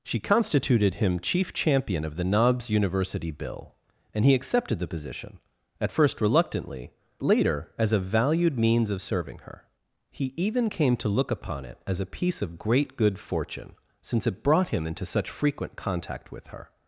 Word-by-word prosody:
She - - -2
constituted 125 - +3
him 90 -5 +1
chief 175 - 0
champion 130 - +1
of 80 0 -6
the 90 - -1
Knobs 120 +5 +2
University 95 -5 0
bill, 75 - -10 0.4
and 110 +2 +1
he 140 - +8
accepted 240 - 0
the 90 - -3
position, 80 -3 -9 0.4
at - - -1
first - - +3
reluctantly, 65 -2 0 0.3
later - - +2
as 110 -1 +2
a 105 - +5
valued 130 - +2
means 115 -1 +3
of 95 -2 -2
serving 95 -4 -4
her - - -17 0.5
he 135 -2 -4
even 220 +5 0
came 135 -9 +2
to - - -4
look 120 +6 +1
upon 70 - -5
it - - -14
as 95 0 -2
a - - -1
piece 180 - -3
of 85 -4 -5
great 130 - 0
good 105 -4 +2
fortune, - - -6 0.3
since 115 -3 -2
it 95 - -2
brought 160 +6 +4
him 85 -8 -2
into 80 - -5
such - - -1
frequent 145 -1 -2
contact 90 -5 -5
with - - -13
her. - - -14
110 Hz, 180 wpm, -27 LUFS, 95-135 Hz, 0.5 s, he